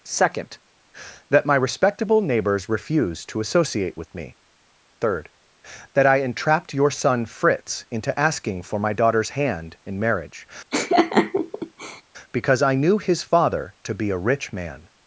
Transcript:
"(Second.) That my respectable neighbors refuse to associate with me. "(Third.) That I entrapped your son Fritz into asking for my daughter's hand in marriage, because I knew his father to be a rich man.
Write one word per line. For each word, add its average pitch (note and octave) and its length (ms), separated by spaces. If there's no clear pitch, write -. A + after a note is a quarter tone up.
"(Second.) - 540
That C3+ 160
my D3 80
respectable G3+ 680
neighbors G#2 440
refuse A2 600
to - 120
associate A2 560
with - 200
me. D2 240
"(Third.) F#2 300
That C3+ 140
I C3+ 160
entrapped D#3 500
your C#3 160
son B2+ 380
Fritz - 640
into B2 280
asking A#2 440
for - 160
my G#2+ 140
daughter's A2 440
hand F2 480
in G2 140
marriage, G2+ 480
because B2 320
I C3+ 100
knew D#3 240
his F3 240
father G2 600
to A2+ 100
be G#2 160
a F#2 80
rich A#2 340
man. E2+ 380